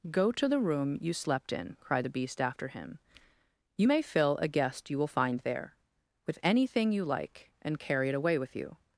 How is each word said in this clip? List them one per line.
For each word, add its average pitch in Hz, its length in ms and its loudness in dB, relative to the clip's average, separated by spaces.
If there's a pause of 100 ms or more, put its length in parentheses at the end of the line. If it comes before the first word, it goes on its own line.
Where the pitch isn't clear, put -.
Go 190 220 2
to 277 160 0
the 285 120 2
room 143 400 0
you 165 140 -2
slept - 400 -2
in," - 260 -8
cried 131 260 0
the 135 40 -4
Beast 127 320 -6
after 131 280 -4
him," - 320 -12 (760)
you 208 120 4
may 294 160 4
fill 147 360 2
a - 100 0
guest 139 420 -2
you 139 80 -2
will 147 100 0
find 127 340 2
there - 340 -6 (500)
with 160 160 -6
anything 226 500 2
you 202 120 0
like, - 480 -4 (100)
and 156 160 -2
carry 135 320 0
it 139 60 -2
away 160 220 0
with 131 180 -6
you." - 220 -8 (200)